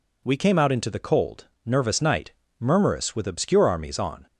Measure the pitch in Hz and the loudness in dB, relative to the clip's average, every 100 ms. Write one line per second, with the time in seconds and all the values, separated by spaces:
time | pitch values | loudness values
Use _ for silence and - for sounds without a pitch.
0 | _ _ 120 139 196 175 143 127 110 101 | _ _ -4 0 2 4 2 0 -2 -8
1 | - 143 82 - - _ 113 131 120 - | 0 0 0 -8 -20 _ -2 0 0 0
2 | 156 101 - _ _ _ 117 185 170 73 | 0 -2 -6 _ _ _ 0 2 2 0
3 | - - 98 85 - 196 151 85 76 71 | -4 -6 -6 -8 0 4 4 2 -4 -6
4 | 90 - - | -6 -8 -20